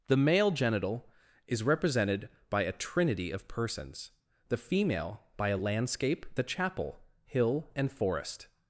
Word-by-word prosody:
The 135 -1 +6
male 180 +9 +6
genital 115 - 0 0.4
is 115 -3 -1
represented 130 - +2 0.2
by - - +2
a - - -1
trinity 120 - 0
of 95 0 -7
persons, 115 - -5 0.4
the - - +1
female 180 - 0
by 105 -1 +1
a 100 - +2
landscape 110 +7 0
a - - +4
chapel, 185 +8 -3 0.2
hill 135 +4 +1
and 135 -1 0
forest. 95 -9 -3
125 Hz, 140 wpm, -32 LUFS, 105-155 Hz, 0.4 s, The